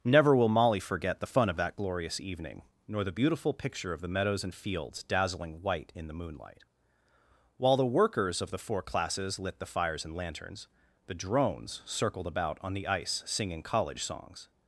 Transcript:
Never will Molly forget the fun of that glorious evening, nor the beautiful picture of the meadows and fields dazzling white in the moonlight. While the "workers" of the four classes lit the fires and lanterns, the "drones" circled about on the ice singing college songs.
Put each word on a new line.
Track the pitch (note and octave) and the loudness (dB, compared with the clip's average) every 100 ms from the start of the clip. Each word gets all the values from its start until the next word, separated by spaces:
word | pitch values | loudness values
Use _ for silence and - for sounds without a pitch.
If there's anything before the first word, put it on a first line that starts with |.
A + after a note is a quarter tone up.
Never | A#2+ C#3+ D3 | 8 8 8
will | C3+ A2+ | 8 8
Molly | A2 A#2+ G2+ | 8 6 4
forget | - F#2 F#2+ E2+ | 0 -2 0 -2
the | |
fun | - C3+ G#2+ | 0 2 2
of | E2+ | 2
that | F2 | -2
glorious | - G2 F2+ D#2+ - | -2 -4 -2 -4 -6
evening, | F2+ E2+ D#2+ G1+ - _ - | -8 -8 -10 -12 -18 _ -6
nor | G#2 | -4
the | G2 | -2
beautiful | F#2 C#3+ D#3+ D#3 | 0 0 2 -2
picture | - C3+ - F#2 | -2 -6 -6 -6
of | D#2+ | -6
the | F2 | -2
meadows | F#2+ G2+ G2+ | 0 2 0
and | F#2+ | -4
fields | - G#2+ F2 B1+ - | -6 -4 -4 -4 -12
dazzling | - F#2 F#2+ F2+ E2+ D#2+ | 0 2 2 -2 -8 -6
white | G2 F2 - | -2 -2 -4
in | - D#2+ | -12 -10
the | |
moonlight. | D#2+ F2 C#2 G1+ - _ _ _ _ _ _ _ _ _ _ | -8 -10 -12 -16 -20 _ _ _ _ _ _ _ _ _ _
While | B2+ | 4
the | C3 B2+ | 6 4
"workers" | C3+ G#3+ A#2+ F#2+ E2+ | 4 4 4 0 0
of | F#2 | -4
the | F#2 | -6
four | - G2 | -4 -4
classes | - F#2 E2+ - F#2+ F#2+ | 0 -2 0 -2 -4 -4
lit | F#2 - | -6 -6
the | F2+ | -6
fires | F#2 E2+ D#2 | 0 0 -2
and | - | -6
lanterns, | E2 F2 D#2 - F2+ - _ _ _ - | -6 -6 -8 -12 -14 -16 _ _ _ -12
the | |
"drones" | F2 F#2 B2+ B2+ B1+ A1 - | -8 0 2 2 -2 -10 -14
circled | - - A2 - F2 | -10 -2 -2 -2 -4
about | F2+ E2 D2 | -2 -2 -4
on | F#2+ | -6
the | G2 F#2+ | -4 -2
ice | F#2+ C#2+ - - | -2 -2 -8 -6
singing | - G2+ D#2+ | -4 -4 -4
college | - A#2 D2 B1+ | 0 0 0 -4
songs. | - D2 - - - _ | -8 -8 -12 -20 -20 _